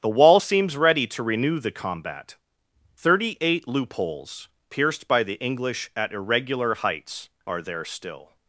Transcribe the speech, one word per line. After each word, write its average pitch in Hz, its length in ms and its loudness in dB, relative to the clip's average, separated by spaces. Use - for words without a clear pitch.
The 113 80 0
wall 151 300 10
seems 196 400 0
ready 156 300 4
to - 160 -8
renew 127 360 0
the 113 120 -4
combat. 82 640 -10
Thirty 196 460 0
eight 165 260 0
loopholes, 92 800 -6
pierced 147 400 -4
by 120 140 4
the 101 180 -4
English 123 520 -6
at 107 200 -4
irregular 117 640 -2
heights, - 520 -6
are 87 160 -6
there 82 220 -10
still. 78 460 -14